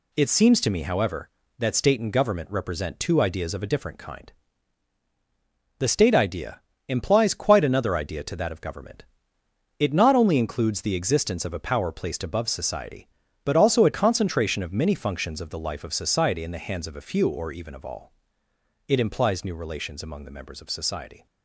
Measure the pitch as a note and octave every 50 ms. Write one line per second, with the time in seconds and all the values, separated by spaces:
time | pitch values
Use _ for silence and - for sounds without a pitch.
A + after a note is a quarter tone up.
0 | _ _ _ - C#3+ - - - G#3 A#3+ A#3+ - - A#2 F#2+ E2+ C#2+ D#2+ F2+ F#2
1 | A2 G#2 F#2 C#2+ - _ _ _ _ _ _ - A#2 A2 - - - C#3 C#3 A2
2 | A#2 A2 G2+ B2 C3+ A#2+ F#2+ E2+ D#2 D2+ G2 G2 - - F2 D#2+ F#2+ E2+ C#2 _
3 | - - E3 D3+ A2+ G2 F2 F#2+ F2 E2 F#2+ F#2 G#2 G#2 D3 C#3 - D#2+ - -
4 | - - C2+ - - - _ _ _ _ _ _ _ _ _ _ _ _ _ _
5 | _ _ _ _ _ _ _ _ _ _ _ _ _ _ _ _ C3+ B2 - -
6 | G#3+ B3 A3+ C#3+ A2 F#2 F#2 F2 C#2 G#1+ - - _ _ _ _ _ - C3 B2
7 | - - G3 A3 A3+ G3+ - - - - G#3 G#3 D#3 C3+ B2+ C3+ A#2+ G#2+ F2+ D#2
8 | D2+ D2 D#2 D2 D2 - F#2+ E2+ F2+ E2 D#2+ - - D#2+ - D2+ - - - -
9 | - _ _ _ _ _ _ _ _ _ _ _ _ _ _ _ D3 C#3 C#3 E3
10 | A3 C4+ C4+ B3+ A#3 G3+ E3 C3 A#2 G2+ - - A#2 A2 G#2+ - - G#2+ F#2+ F2+
11 | F2 - C#3 D3 - - F#2+ E2+ - E2+ E2+ E2 - - B2+ A#2 F#2+ E2+ D#2+ -
12 | - E2+ D2+ - - D#2+ - A2 A#2+ - - - F2 - - D2 B1 - - G1+
13 | - _ _ _ _ _ _ _ _ C#3 C#3 D#3+ F#3+ A3+ - B3 G#3 D3+ - -
14 | - A3 A#3 - A3 F#3 - C3+ A2 G2 - G#2 F#2 E2 F2+ G#2+ D3+ G3+ G3 -
15 | - G#2+ F#2 - - F2 D#2 D#2+ F2 D#2 - E2 D#2+ D#2 D2+ D2 - D#2 - -
16 | E2 - - E3+ E3 C3+ F#2+ E2 D#2+ E2 F2 E2 - - G2 F2 E2 E2 C#2+ D2
17 | - - - G3 G3 F#2+ C#2+ C#2 E2 D#2+ C#2+ F2 E2+ D#2 C#2 C#2+ - C#2 A#1 G1+
18 | - _ _ _ _ _ _ _ _ _ _ _ _ _ _ _ _ - C#3 B2+
19 | A#2 G#2 - - B2+ A2 F#2+ F2+ - F#2+ E2+ D#2+ E2+ D#2+ D#2+ D2 - - D2+ D2
20 | - D#2 D2+ D2 C#2+ C#2 C#2+ C#2+ C2+ C#2+ C#2+ - D#2 - - E2 D#2+ - G2 E2+
21 | C2 - - - _ _ _ _